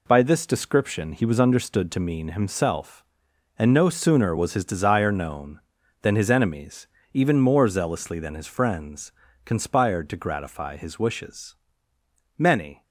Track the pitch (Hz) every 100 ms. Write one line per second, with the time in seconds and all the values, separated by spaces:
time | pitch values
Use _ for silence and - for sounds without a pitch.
0 | _ 123 123 160 - 131 - 139 - -
1 | 80 78 113 117 127 123 - 104 87 95
2 | 87 80 78 87 101 - 139 76 - -
3 | _ _ _ _ _ - 113 139 180 170
4 | 170 151 98 80 85 104 - 95 101 104
5 | 104 98 80 73 71 76 _ _ _ _
6 | 107 104 104 127 104 73 73 - - _
7 | _ 131 135 147 127 139 117 92 85 82
8 | - 85 80 76 78 - 123 85 73 73
9 | - _ _ _ - 113 - 131 120 90
10 | 78 85 87 73 71 - 73 73 82 -
11 | 113 - - - - _ _ _ _ _
12 | _ _ _ - 170 127 76 71 _